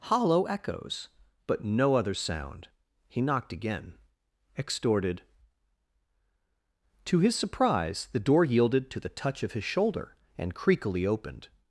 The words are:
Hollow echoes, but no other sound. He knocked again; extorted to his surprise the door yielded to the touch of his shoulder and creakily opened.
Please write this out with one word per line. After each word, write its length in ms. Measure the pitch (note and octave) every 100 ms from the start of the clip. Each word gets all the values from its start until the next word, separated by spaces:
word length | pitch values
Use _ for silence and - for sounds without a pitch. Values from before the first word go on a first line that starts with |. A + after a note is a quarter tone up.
Hollow 400 | - A#3 G#3+ E3+
echoes, 640 | - G3+ - E2+ - - - _ - _ -
but 160 | -
no 320 | G#2+ A2 C#3
other 180 | C3 G2+
sound. 560 | F#2+ - D#2+ C#2 - - _ _ _ _
He 140 | B2
knocked 320 | C3+ C3+ -
again; 440 | A2+ A2 G2+ - - _ _ _ _ _ -
extorted 680 | - - B2 G#2 F#2 F2+ _ _ _ _ _ _ _ _ _ _ _ _ _ _ _ _ _ _
to 140 | - F3
his 160 | G#3
surprise 720 | A#3 G#3+ - B3+ A2+ E2 - -
the 80 | -
door 260 | G2+ D3+
yielded 440 | E3 A#2 A#2+ C3 C3
to 80 | -
the 100 | -
touch 340 | - C#3 -
of 100 | A2
his 100 | A2
shoulder 520 | - - G#3+ C3 - _ _ -
and 180 | F2+
creakily 500 | - - F#3 G#2+ F2+
opened. 440 | F#2+ A2 - B1+ - _ _